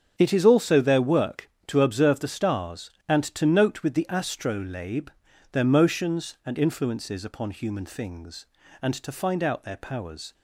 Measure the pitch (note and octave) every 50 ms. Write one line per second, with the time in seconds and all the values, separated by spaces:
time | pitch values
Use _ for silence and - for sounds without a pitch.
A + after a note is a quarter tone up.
0 | _ _ _ - F3+ - G3+ F#3+ E3 G#3+ B3 A3+ - - E3+ C#3+ B2 C#3 C3+ C3
1 | B2 B2+ E3+ D3+ G#2 F2 - - - _ _ _ _ - - C#3 C3+ C3 G#2+ A#2+
2 | D3+ D3 C#3 - - C#3+ - - - F#3+ C#3+ G2+ F2+ E2+ E2+ - - - _ _
3 | _ - D#3 D3+ C#3+ - _ - D#3+ D3+ E3 G3 G#3+ G#3+ - - - D#3 B2 D#3
4 | E3+ - F3+ F#3 - - - - - C3 G#2+ G2+ F#2+ F#2 F#2 F2+ F2 F#2 G#2+ D3
5 | D3 - _ _ _ _ _ _ _ _ - C3+ B2 B2+ C3+ D3 E3 E3+ - -
6 | F#3 E3+ E3+ E3+ - - - _ _ C3 B2 D#3+ D3 D#3+ - - C#3+ B2 A2+ G#2+
7 | - - G#2 F#2+ G2 G#2+ - - A#2 G#2 F#2+ - - A2 G#2 G2+ F#2 - - -
8 | A#2 F#2+ F2+ E2+ E2 E2 - - - _ _ _ _ - - - - C3 B2 -
9 | - - C3+ - - F#3 F#3 F3+ E3+ D3+ B2+ - _ G2+ F#2+ - - - C3+ A#2+
10 | F#2+ E2 D#2 D#2 - - _ _